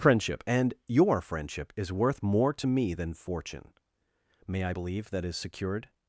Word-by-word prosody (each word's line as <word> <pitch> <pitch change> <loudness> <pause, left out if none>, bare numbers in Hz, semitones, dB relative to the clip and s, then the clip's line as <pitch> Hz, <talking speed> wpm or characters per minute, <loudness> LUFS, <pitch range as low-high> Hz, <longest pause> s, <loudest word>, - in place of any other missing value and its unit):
Friendship 130 -9 +5
and 125 +1 +3
your - - +6
friendship 75 -3 -7
is 95 -3 -4
worth 120 +8 +1
more 110 +8 +4
to 140 - -3
me 130 -8 +2
than 85 -1 -5
fortune. 85 -1 -8 0.7
May 95 0 -3
I 90 - -1
believe 90 +4 -5
that 95 -2 -3
is 90 -1 -4
secured?' 95 +4 -5
95 Hz, 170 wpm, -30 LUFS, 90-120 Hz, 0.7 s, your